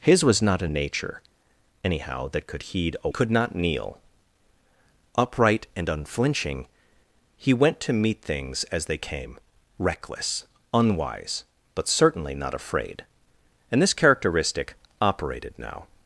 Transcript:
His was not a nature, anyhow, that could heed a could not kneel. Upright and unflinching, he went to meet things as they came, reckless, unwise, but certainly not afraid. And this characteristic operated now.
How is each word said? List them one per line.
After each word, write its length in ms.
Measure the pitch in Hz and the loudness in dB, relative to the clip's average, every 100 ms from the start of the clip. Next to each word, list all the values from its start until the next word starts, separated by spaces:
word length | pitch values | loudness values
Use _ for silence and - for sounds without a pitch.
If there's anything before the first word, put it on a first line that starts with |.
His 220 | - 185 | 6 6
was 180 | 143 101 | 6 4
not 220 | 107 92 | 4 2
a 40 | |
nature, 560 | 87 73 71 - - - _ _ _ _ _ _ | 0 -2 -2 -4 -8 -12 _ _ _ _ _ _
anyhow, 460 | 90 80 67 64 67 | -2 -2 -4 -8 -4
that 160 | 82 - | -6 -6
could 160 | 73 | -12
heed 320 | - 92 82 - | -6 -2 -2 -2
a 60 | 78 | -6
could 220 | - 117 | -2 2
not 260 | 113 120 - | 2 0 -2
kneel. 420 | 85 69 50 - _ _ _ _ _ _ _ _ _ _ _ - | 0 -2 -6 -14 _ _ _ _ _ _ _ _ _ _ _ -2
Upright 500 | 120 - 110 107 - | -2 4 4 4 -4
and 140 | - 85 | -6 -4
unflinching, 800 | 78 76 - 131 143 78 67 64 _ _ _ _ _ _ _ | -4 -4 -2 0 0 -4 -8 -10 _ _ _ _ _ _ _
he 160 | 135 | 0
went 280 | 123 147 156 | 4 4 2
to 120 | - | -2
meet 300 | 117 110 107 | 0 0 -2
things 420 | - 73 65 65 - | -6 -6 -6 -8 -4
as 140 | 85 | -4
they 120 | 80 76 | -4 -6
came, 400 | - 71 64 65 _ _ _ - | -6 -10 -10 -16 _ _ _ -4
reckless, 680 | 90 82 - - - - - _ _ | -2 -2 -10 -8 -6 -8 -10 _ _
unwise, 720 | 117 117 90 67 52 - - - _ _ | 2 4 2 -2 -6 -8 -10 -12 _ _
but 140 | - - | -6 -2
certainly 460 | - 160 - 71 | 4 4 4 -8
not 200 | 69 67 | -6 -6
afraid. 480 | - - 78 50 - - _ _ _ _ _ _ | -6 -4 -4 -4 -12 -20 _ _ _ _ _ _
And 120 | 120 | 2
this 100 | 190 | 2
characteristic 840 | - 156 131 98 82 78 - 69 - _ _ | 6 4 6 2 2 0 -4 -8 -12 _ _
operated 540 | 104 - 71 64 - - | 0 0 -6 -8 -12 -14
now. 280 | 57 - - _ | -14 -14 -18 _